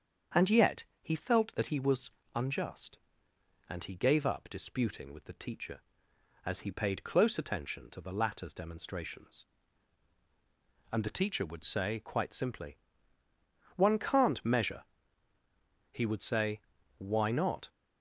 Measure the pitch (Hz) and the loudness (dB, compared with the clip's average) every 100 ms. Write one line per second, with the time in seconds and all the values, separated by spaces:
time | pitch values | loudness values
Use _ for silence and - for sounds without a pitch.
0 | _ _ _ 170 185 226 175 - - _ | _ _ _ 2 6 6 6 2 -14 _
1 | - 160 - 233 220 - 120 147 135 135 | -6 -6 2 2 2 -2 -2 0 2 0
2 | - _ _ 117 131 139 156 - - - | -2 _ _ -4 -2 -2 -4 -8 -16 -18
3 | _ _ _ _ _ _ - 87 - 92 | _ _ _ _ _ _ -10 -8 -6 2
4 | 123 151 139 85 - 95 - - 117 - | 4 4 2 -2 -6 -8 -6 0 0 -2
5 | 69 71 - - - 110 - 71 _ _ | -10 -12 -12 -10 -8 -8 -10 -12 _ _
6 | _ _ _ _ - 92 104 - 104 95 | _ _ _ _ -6 -4 -4 -2 -2 -2
7 | - 165 220 - - 90 71 - 62 - | 2 4 4 2 -4 -4 -4 -10 -10 -10
8 | 87 98 110 - 82 - 82 82 - 90 | -8 -2 -2 -2 -10 -8 -10 -10 -8 -8
9 | 82 - - - - _ _ _ _ _ | -8 -12 -16 -20 -20 _ _ _ _ _
10 | _ _ _ _ _ _ _ _ _ 113 | _ _ _ _ _ _ _ _ _ -2
11 | 104 - 104 - 87 80 - 107 95 110 | -2 0 -2 -2 -4 -2 -2 0 0 -2
12 | - 117 90 - 127 - 73 - _ _ | -4 -4 -2 -2 -4 -4 -10 -12 _ _
13 | _ _ _ _ _ _ _ - 196 214 | _ _ _ _ _ _ _ 2 4 4
14 | - 277 240 127 117 120 107 - - _ | 4 4 4 4 2 2 2 -4 -16 _
15 | _ _ _ _ _ _ _ _ _ - | _ _ _ _ _ _ _ _ _ -2
16 | 113 110 - 110 107 107 _ _ _ _ | -2 0 0 0 0 -4 _ _ _ _
17 | 98 110 107 120 180 - - _ _ _ | -2 2 2 2 0 -2 -10 _ _ _